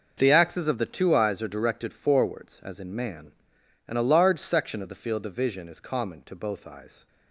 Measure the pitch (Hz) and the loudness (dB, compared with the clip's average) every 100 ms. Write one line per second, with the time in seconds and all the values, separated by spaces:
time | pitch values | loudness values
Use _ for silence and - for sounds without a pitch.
0 | _ - 135 151 175 185 151 117 113 - | _ 2 6 6 4 0 -2 -2 -4 0
1 | 185 139 107 98 110 104 117 110 117 - | 4 4 4 0 -4 0 -2 -2 -8 -4
2 | 147 139 107 - - - 98 92 92 107 | 2 4 2 -2 -16 -14 -12 -10 -8 -6
3 | 120 80 76 _ _ _ _ _ - 120 | -6 -8 -16 _ _ _ _ _ -6 -2
4 | 120 160 185 170 - 165 - 107 92 98 | 4 6 4 2 0 -2 0 -8 -8 -8
5 | 117 110 101 92 127 95 85 80 - 127 | -4 -4 -4 -2 -2 -2 -12 -14 -6 -4
6 | 107 78 - 90 104 98 80 71 67 - | -4 -8 -14 -8 -6 -6 -10 -16 -18 -20
7 | _ _ _ | _ _ _